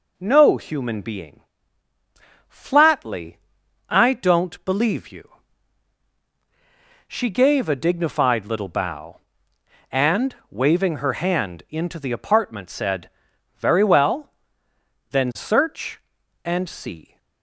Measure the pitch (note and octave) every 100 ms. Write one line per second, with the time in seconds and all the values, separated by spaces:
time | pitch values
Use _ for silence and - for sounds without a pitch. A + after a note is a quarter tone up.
0 | _ _ F#3 C#4+ C#4+ B2+ - D3+ B2 A2
1 | G2 G#2 D#2 - _ _ _ _ _ _
2 | _ _ _ _ _ - - C#4 D#4+ D#4
3 | - F#2+ E2+ - _ _ _ _ _ E3+
4 | A#3+ B3+ F#3 E3+ F3+ - - G3 A#3 D3
5 | - F2+ - - _ _ _ _ _ _
6 | _ _ _ _ _ _ _ _ _ _
7 | _ - B3 F#3 C4+ D4 E3+ C3+ E3 F3
8 | E3 - C3 A#2 G2+ A2 G2 G2 F2+ D2+
9 | D#2+ - _ _ _ _ _ _ _ C3+
10 | D3 G3 C4 - _ G2+ C3+ E3+ F#3 D3
11 | C3+ A#2+ F3 E3 G2 E2+ - D#3 E3+ D#3+
12 | C3+ A#2+ - A3 G#3 A2 F#2 - G#2 F#2+
13 | - _ _ _ _ _ A#2+ F3 G#3 D#3
14 | D3 C#4+ D4 _ _ _ _ _ _ _
15 | _ C3+ B2+ - - A3 D#4 - - -
16 | _ _ _ _ E3+ F3+ F#3 - A#2 E2
17 | - _ _ _